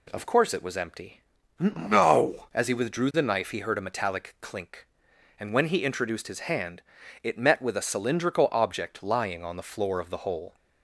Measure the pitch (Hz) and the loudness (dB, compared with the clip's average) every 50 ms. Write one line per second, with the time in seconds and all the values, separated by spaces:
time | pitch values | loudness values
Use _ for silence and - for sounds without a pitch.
0 | _ - - - - - - 240 226 - - 90 - 92 92 95 87 82 - - | _ -10 -10 -10 -6 2 4 4 4 4 0 -6 -6 -6 -4 -4 -6 -6 -8 -14
1 | 92 95 - _ _ _ _ _ _ _ _ _ 160 208 - - - 202 214 208 | -14 -14 -18 _ _ _ _ _ _ _ _ _ 0 0 0 -2 0 4 6 8
2 | 180 156 151 127 120 - - - - _ - - 120 120 123 117 123 113 - 117 | 8 8 8 6 6 2 -2 -10 -16 _ -2 -2 0 0 0 0 0 -2 0 0
3 | 127 139 139 160 147 117 98 95 92 - - 107 95 110 107 101 95 95 - - | 0 2 2 2 2 2 0 0 -2 -4 -6 -6 -2 -2 -2 -2 -4 -6 -6 -2
4 | 104 101 95 92 - - _ _ - - - 101 87 _ - - - _ _ _ | -2 -2 -2 -2 -8 -10 _ _ -16 -10 -10 -10 -10 _ -18 -20 -20 _ _ _
5 | _ _ _ _ _ _ _ _ 107 104 107 131 156 156 175 170 - 139 131 - | _ _ _ _ _ _ _ _ -8 0 2 2 2 2 0 0 0 -2 -2 -2
6 | 123 110 113 107 - - 95 - - - 165 127 90 87 87 - _ _ - - | -2 -2 -2 -4 -6 -10 -12 -10 -4 -4 -4 -4 -4 -8 -10 -16 _ _ -20 -20
7 | - - - - - 117 - 107 120 143 160 - 127 120 98 101 - - - 107 | -20 -20 -20 -8 -6 -6 -6 2 4 4 4 4 2 -2 -2 -2 -4 -2 -4 -2
8 | 98 120 156 175 165 175 - - 147 - - 117 113 95 - - 87 - - - | 0 2 0 2 0 0 4 4 2 4 4 2 0 0 0 -6 -8 -8 -10 -10
9 | - 98 110 123 113 95 87 85 87 85 87 90 - - - - 101 98 95 90 | -2 0 0 0 0 -2 -6 -8 -8 -8 -8 -8 -10 -12 -4 -2 -2 0 0 -2
10 | 85 87 90 85 - 101 90 80 85 92 _ _ _ _ _ _ | -2 -4 -8 -6 -4 -4 -4 -4 -8 -12 _ _ _ _ _ _